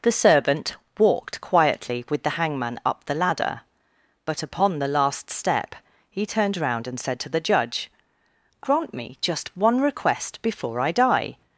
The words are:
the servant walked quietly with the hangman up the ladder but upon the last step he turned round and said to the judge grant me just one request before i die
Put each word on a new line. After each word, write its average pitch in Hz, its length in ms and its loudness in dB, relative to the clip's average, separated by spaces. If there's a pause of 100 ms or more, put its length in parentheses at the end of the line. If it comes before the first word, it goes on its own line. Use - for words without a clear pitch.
the 233 80 6
servant 151 640 2 (200)
walked - 440 2
quietly 139 680 2
with 147 140 -2
the - 80 -2
hangman 135 520 -4
up - 220 -2
the - 80 -4
ladder 165 480 0 (640)
but 156 160 -4
upon 175 380 0
the 139 80 0
last 143 420 0
step - 460 -2 (340)
he 202 160 -4
turned 202 320 0
round 123 300 -2
and 123 120 -8
said 127 200 -4
to - 100 -8
the 156 100 -2
judge 143 520 0 (680)
grant 302 340 0
me 123 240 -10
just - 380 -6
one 233 240 4
request - 600 -2
before 117 380 -4
i 143 140 0
die 247 440 2 (200)